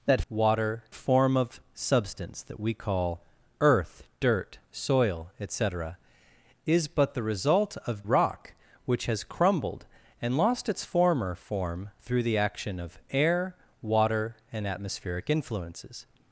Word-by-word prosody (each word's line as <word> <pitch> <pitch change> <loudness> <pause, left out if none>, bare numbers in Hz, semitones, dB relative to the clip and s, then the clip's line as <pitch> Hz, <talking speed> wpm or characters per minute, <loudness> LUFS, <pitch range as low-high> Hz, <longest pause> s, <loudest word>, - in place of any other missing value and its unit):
That 135 -2 +5
water 110 +1 +2
form 130 0 +3
of 125 -2 0 0.2
Substance 120 -8 -1
that - - -13
we 110 +2 0
call 90 -5 -3 0.3
"earth," - - +4 0.2
"dirt," - - +1
"soil," 95 -11 +1
et 100 - -7
cetera, 90 -5 -2 0.7
is 165 0 +4
but 145 -1 +1
the 120 - -2
result 145 - +2
of 105 -4 -5
rock, - - +2 0.3
which 125 -1 0
has 115 -4 -1
crumbled 175 -3 +1 0.3
and 120 +3 0
lost 230 +6 +2
its 210 - -1
former 165 - +2
form 95 -1 -5
through 125 -1 0
the 115 -2 +2
action 105 -2 -1
of 85 -1 -10
air, 175 +6 +2 0.3
water 110 0 +2 0.2
and 105 -2 -4
atmospheric 95 +1 -5
influences. 105 - -4
110 Hz, 130 wpm, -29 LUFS, 100-135 Hz, 0.7 s, That